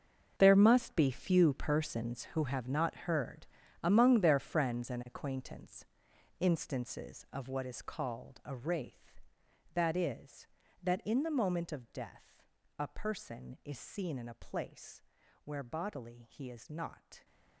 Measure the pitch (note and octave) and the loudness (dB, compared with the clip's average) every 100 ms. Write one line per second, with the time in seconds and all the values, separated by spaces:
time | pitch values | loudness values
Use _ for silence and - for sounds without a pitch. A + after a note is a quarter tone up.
0 | _ _ _ _ G3 G3 G#3 B3 - - | _ _ _ _ 8 10 8 6 2 2
1 | C#3 - - F3+ E3 C3+ - D3+ D3+ A#2 | 2 0 2 6 6 4 0 0 0 -6
2 | A2 A#2+ - D#3+ C3+ C3 A#2+ C#3+ E3 - | -6 -6 -6 -4 -2 -4 -2 -2 -2 -4
3 | - D#3+ A#2+ - - - - - E3 G#3 | -2 -2 -2 -10 -20 -20 -20 -6 2 6
4 | B3+ A#3+ F3 C#3 - E3 C3 A#2+ A#2+ B2 | 6 6 6 4 2 0 0 -2 -4 -6
5 | A#2+ - C#3+ C3+ - B2 C3+ - - _ | -8 -8 -6 -6 -8 -14 -14 -20 -20 _
6 | _ _ _ _ F3+ E3 - C3 A#2+ - | _ _ _ _ 0 2 -2 -4 -4 -10
7 | B2 C#3 - C#3 B2+ C3 B2+ B2 - - | -12 -16 -12 -10 -6 -4 -6 -10 -10 -6
8 | C3+ A#2 C3 C3 - B2+ C3+ E3+ G#2+ _ | -4 -6 -12 -16 -12 -8 -4 -4 -6 _
9 | - - - _ _ _ _ F3 E3 E3 | -20 -18 -20 _ _ _ _ 0 0 2
10 | D#3+ A2 D3 - - _ _ _ F3+ F3+ | -2 -4 -12 -20 -20 _ _ _ -2 -2
11 | - A#3+ D#4+ D4 F#3+ F3 E3+ C#3 A#2 - | 0 0 0 0 2 0 -4 -8 -8 -10
12 | A#2 - _ _ _ _ _ - D3 - | -10 -12 _ _ _ _ _ -10 -8 -4
13 | G#3+ G#3+ - A#2+ B2 B2 - C#3 - - | -4 -6 -10 -12 -12 -14 -12 -12 -10 -6
14 | F3+ C3+ A#2 A#2 - F#3 - - - - | -6 -6 -8 -12 -8 -6 -8 -12 -20 -20
15 | _ _ _ _ - D3 B2 D#3+ G3 C#3+ | _ _ _ _ -8 -8 -6 -6 -6 -8
16 | A#2 A#2+ A#2 - B2+ A#2+ - D3+ D3+ - | -12 -16 -20 -12 -10 -10 -12 -8 -8 -12
17 | _ - _ _ _ _ | _ -20 _ _ _ _